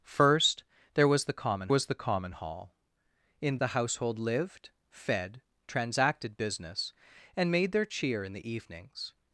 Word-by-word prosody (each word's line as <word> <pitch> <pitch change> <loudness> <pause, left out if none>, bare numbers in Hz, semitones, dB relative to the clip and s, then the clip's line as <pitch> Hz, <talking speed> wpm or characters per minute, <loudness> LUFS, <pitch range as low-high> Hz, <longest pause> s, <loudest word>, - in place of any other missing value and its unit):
First, 145 +2 +6 0.3
there 145 -1 +8
was 145 0 +4
the 145 - -5
common 95 -1 -3
was 140 0 +4
the - - -4
common 90 -1 -2
hall; 80 -2 -11 0.7
in 140 -3 0
the 130 +1 -1
household 120 -1 -1
lived, 120 +11 -3 0.2
fed, 100 +8 -3 0.2
transacted 120 -1 0
business, 100 -4 -4 0.4
and 180 -2 +2
made 180 +2 +3
their 215 0 +2
cheer 125 - -2
in 95 0 -10
the 110 +3 -10
evenings. 90 -7 -9
120 Hz, 150 wpm, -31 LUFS, 100-145 Hz, 0.7 s, there